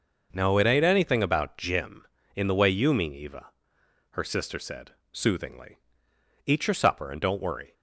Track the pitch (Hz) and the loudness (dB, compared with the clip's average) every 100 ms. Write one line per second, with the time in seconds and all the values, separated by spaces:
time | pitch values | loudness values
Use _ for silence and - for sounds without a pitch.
0 | _ _ _ 92 95 101 107 135 165 196 | _ _ _ -2 2 4 4 4 4 2
1 | 170 123 95 82 73 - 90 90 73 - | 2 0 2 0 -2 -8 -2 -2 -4 -16
2 | _ _ _ - 98 95 101 95 143 127 | _ _ _ -4 0 4 4 4 2 2
3 | 80 71 73 69 - _ _ _ _ _ | -2 -6 -12 -14 -18 _ _ _ _ _
4 | _ - 87 98 - 78 - 65 62 _ | _ -8 -4 -4 -4 -10 -10 -14 -14 _
5 | _ - 117 87 69 62 - - _ _ | _ -2 0 0 -6 -14 -20 -20 _ _
6 | _ _ _ _ - 147 - 196 - - | _ _ _ _ -2 -2 0 2 2 2
7 | 71 73 92 98 92 65 - _ | -10 -2 -2 -2 -4 -6 -12 _